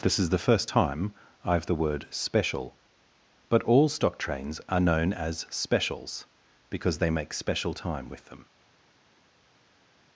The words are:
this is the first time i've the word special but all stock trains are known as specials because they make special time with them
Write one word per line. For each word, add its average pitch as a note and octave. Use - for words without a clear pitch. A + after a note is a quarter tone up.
this -
is F2+
the F2
first A#2
time F2
i've E2+
the F2+
word D2+
special -
but A#2
all C#3
stock -
trains C#2+
are F#2
known E2+
as E2
specials -
because F2
they E2+
make D#2+
special F2
time D2+
with C2+
them -